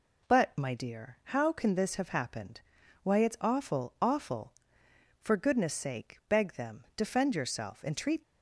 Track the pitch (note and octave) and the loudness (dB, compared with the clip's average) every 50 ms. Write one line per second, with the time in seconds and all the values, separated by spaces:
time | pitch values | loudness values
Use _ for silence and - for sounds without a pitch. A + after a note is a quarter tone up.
0 | _ _ _ _ _ _ B3 C4 A3+ - _ - C#3 C3 B2+ A#2 C3 A#2+ A2+ A2+ | _ _ _ _ _ _ 6 6 6 4 _ -4 -2 -2 -2 -4 -6 -8 -8 -10
1 | A2+ - - _ _ - - C4+ D4 D#4+ D#4+ - - G#3+ F#3 F3+ F#3+ F#3 - - | -12 -14 -18 _ _ -2 0 2 2 2 0 2 2 2 2 2 0 0 -2 -6
2 | F3+ - - D#3 B2 - - A2+ G2+ F#2+ A2+ - _ _ _ _ _ - _ _ | -6 -2 -2 -4 -4 -4 -8 -10 -10 -10 -14 -20 _ _ _ _ _ -20 _ _
3 | _ F#3 G3 G#3 A3+ A3+ - - - G#3+ B3 C#4 - - D3+ C3+ B2 B2 _ _ | _ 2 4 4 4 2 0 0 0 0 0 0 0 -2 -2 -2 -2 -4 _ _
4 | G3 A#3 C#4 D4 - - B2 A2 - - _ _ _ _ _ _ _ _ _ _ | 2 2 2 0 -2 -4 -6 -6 -6 -12 _ _ _ _ _ _ _ _ _ _
5 | _ _ _ _ _ - A3 F#3 - C#4 C#4+ B3 F3+ D3+ - - - C#3 B2 A2 | _ _ _ _ _ 0 0 2 2 2 2 2 2 0 -2 -4 -6 -6 -6 -8
6 | - _ - _ _ _ G3+ G#3+ G#3 E3 - - A#2+ A2+ G#2+ C#3 - _ _ - | -10 _ -20 _ _ _ 2 2 2 0 -6 -10 -10 -10 -10 -16 -18 _ _ -6
7 | - - - B3+ C4+ C#4+ A#3 D#3+ B2+ - - - A2 G2 G#2 - - C#3+ D3+ - | -6 0 0 0 2 2 0 -2 -2 -4 -4 -6 -6 -8 -10 -8 -6 -6 -6 -2
8 | - C#4+ D#4+ D#4 _ _ _ _ | -2 -2 -2 -2 _ _ _ _